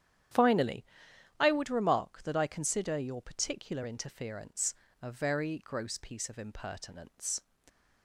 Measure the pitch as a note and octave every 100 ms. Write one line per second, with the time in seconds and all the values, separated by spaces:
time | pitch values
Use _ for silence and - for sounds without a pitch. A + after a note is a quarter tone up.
0 | _ _ _ - A#3+ G#3 A#2+ A#2 - -
1 | - - - _ D4+ D4 C#4 B3 F#3+ A#2+
2 | - - - D#3 D3+ - D3+ G#3 F#3 D3+
3 | C3 B2+ - - - - - C#3+ B2 A#2
4 | C#3 - A#2 G#2+ G#2+ - - - _ _
5 | B2 B2 D3 D3 D#3 D#3+ - B2 A2+ -
6 | - A#2 - A#2 G#2+ - G2+ G2 - F2+
7 | E2+ _ - - _ _ _ _ _ _